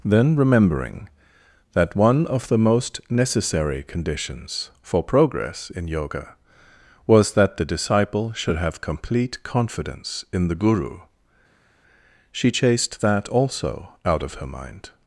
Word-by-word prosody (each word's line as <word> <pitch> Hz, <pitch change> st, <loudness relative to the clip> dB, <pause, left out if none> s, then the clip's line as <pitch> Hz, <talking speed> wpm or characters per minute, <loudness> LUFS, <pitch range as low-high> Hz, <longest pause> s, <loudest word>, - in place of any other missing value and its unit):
Then 115 Hz, +10 st, +4 dB
remembering 105 Hz, -, +3 dB, 0.6 s
that 85 Hz, -2 st, +1 dB
one 120 Hz, +10 st, +5 dB
of 130 Hz, -2 st, -3 dB
the 115 Hz, -, +2 dB
most 115 Hz, +2 st, +2 dB
necessary 95 Hz, -, 0 dB
conditions 75 Hz, 0 st, -6 dB
for -, -, -1 dB
progress -, -, +1 dB
in 90 Hz, -2 st, -9 dB
Yoga, 80 Hz, -3 st, -7 dB, 0.7 s
was 105 Hz, -1 st, +7 dB
that 100 Hz, -2 st, +3 dB
the -, -, -1 dB
disciple 105 Hz, +2 st, 0 dB
should 85 Hz, -, -2 dB
have 80 Hz, -1 st, -4 dB
complete 120 Hz, +1 st, -3 dB
confidence 120 Hz, -2 st, -4 dB
in 90 Hz, -2 st, -1 dB
the 85 Hz, -, -2 dB
Guru, 105 Hz, +2 st, 0 dB, 1.3 s
she 125 Hz, -, +1 dB
chased 120 Hz, 0 st, +1 dB
that 105 Hz, -1 st, +1 dB
also 130 Hz, +1 st, -2 dB
out -, -, +1 dB
of -, -, -8 dB
her -, -, -11 dB
mind. 65 Hz, -1 st, -14 dB
105 Hz, 125 wpm, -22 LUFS, 85-120 Hz, 1.3 s, was